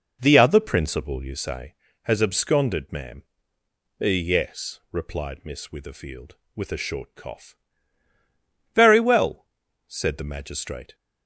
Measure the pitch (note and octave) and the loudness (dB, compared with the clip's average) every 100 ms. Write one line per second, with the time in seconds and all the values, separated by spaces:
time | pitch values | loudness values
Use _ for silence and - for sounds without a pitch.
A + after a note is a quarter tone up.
0 | _ _ B2+ C#3+ B2+ G#3 A3 F#2 D2+ - | _ _ 6 8 8 6 4 -2 0 -4
1 | C#2 C2+ C2 C2+ - B1+ C2+ _ _ _ | -6 -8 -8 -10 -8 -10 -12 _ _ _
2 | - G#2+ G#2+ - - D3 C3+ F2 C#2 D2+ | -2 0 0 -2 0 0 0 -4 -6 -10
3 | B1+ C2+ _ _ _ _ _ _ _ _ | -10 -16 _ _ _ _ _ _ _ _
4 | A2 F#2 E2+ F2 - - - - _ F2 | -2 0 0 0 0 -10 -14 -14 _ -8
5 | - E2 D2 C#2 D2+ C#2 - D2 C#2+ C#2+ | -6 -8 -8 -10 -12 -12 -12 -14 -14 -14
6 | D2 B1+ C2 - _ - G2 E2 - C#2+ | -14 -14 -18 -20 _ -10 -8 -6 -6 -8
7 | B1+ - A#1+ A1+ - _ _ _ _ _ | -10 -16 -16 -16 -20 _ _ _ _ _
8 | _ _ _ _ _ _ _ - A3+ G#3+ | _ _ _ _ _ _ _ 6 8 8
9 | A#3 A#3+ F2+ - _ _ _ _ _ - | 6 2 2 -4 _ _ _ _ _ -4
10 | E2 D2 D2 C#2+ C#2+ D2 - B1+ C2+ - | -4 -2 -8 -8 -10 -10 -8 -10 -12 -20
11 | _ _ | _ _